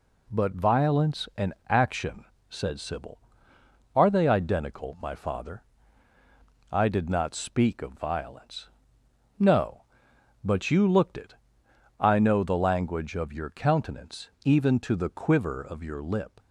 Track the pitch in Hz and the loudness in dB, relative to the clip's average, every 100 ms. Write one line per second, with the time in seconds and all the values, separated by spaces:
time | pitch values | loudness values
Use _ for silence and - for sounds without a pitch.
0 | _ _ _ 107 101 95 104 123 147 147 | _ _ _ -2 -2 2 2 4 4 2
1 | 156 - - - 95 - - 117 127 - | 2 -2 -10 -4 -4 -4 0 2 2 -2
2 | 87 - - _ _ - 90 71 - 78 | -8 -8 -20 _ _ -6 -6 -6 -10 -10
3 | - - _ _ _ _ _ _ _ 131 | -12 -20 _ _ _ _ _ _ _ 2
4 | 185 196 156 107 82 87 71 - 67 87 | 4 4 4 2 2 -2 -2 -10 -12 -10
5 | 71 67 - 64 67 95 _ _ _ _ | -10 -8 -8 -8 -10 -16 _ _ _ _
6 | _ _ _ _ _ _ _ 95 110 98 | _ _ _ _ _ _ _ 0 0 0
7 | 80 90 78 - - - 120 - 69 65 | -2 -2 -2 -6 -6 0 0 0 -12 -8
8 | 78 82 64 64 _ - - _ _ _ | -4 -4 -6 -16 _ -20 -20 _ _ _
9 | _ _ _ _ 196 135 67 - _ _ | _ _ _ _ 4 4 2 -10 _ _
10 | _ _ _ _ 98 98 - 170 202 190 | _ _ _ _ -2 -2 2 2 4 4
11 | 165 - - - _ _ _ _ _ _ | 2 -4 -16 -20 _ _ _ _ _ _
12 | 107 104 107 104 95 90 92 92 85 85 | 2 4 4 4 2 2 2 0 -2 -6
13 | 80 85 78 73 76 - 143 160 - - | -6 -6 -6 -8 -10 -4 0 0 -2 -12
14 | - - - _ 139 147 135 127 - 101 | -14 -18 -18 _ 2 4 4 0 0 -2
15 | 85 - - 156 85 65 71 78 78 73 | -2 -4 0 0 0 -8 -10 -12 -10 -8
16 | 78 104 69 _ _ | -4 -6 -6 _ _